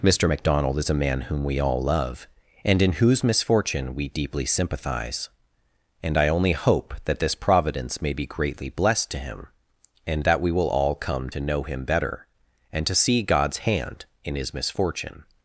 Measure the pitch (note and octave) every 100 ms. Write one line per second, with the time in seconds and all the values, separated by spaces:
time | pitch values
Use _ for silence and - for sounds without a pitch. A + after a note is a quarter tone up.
0 | G2 F2 E2+ D2+ D#2+ D2 C2+ C#2+ D2 D2+
1 | C#2 C2 B1+ D2 C#2+ C#2 C#2 B1+ C2+ D#2+
2 | B1+ A#1+ - _ _ _ - F#2+ F#2+ E2+
3 | A#2 B2+ A#2+ A2 - A2+ - D2 C2 C2
4 | C#2+ - C#2+ C#2+ C2 - F2+ - - A#1+
5 | A1+ - - _ _ _ _ _ _ _
6 | E2+ D#2 D2+ E2 F#2 D#2 - E2 - -
7 | - D2 D#2 - - F#2 D#2 C#2 B1+ -
8 | D2+ C#2 C#2 - D2 C2+ C2+ C#2+ G2 A2+
9 | - C#2 C2+ - - _ _ _ _ _
10 | - D2+ D2+ D#2+ F2 F2 E2 C2+ C#2+ C#2+
11 | - C2+ C2 D2 C#2+ D2 D2 C2 C2 E2
12 | C#2 - - _ _ _ _ D#2 D#2 F#2
13 | - B2 G2 D#2 D2 - - G2 A#1+ -
14 | - _ - C#2+ C2 C#2+ - - F2+ -
15 | - - - _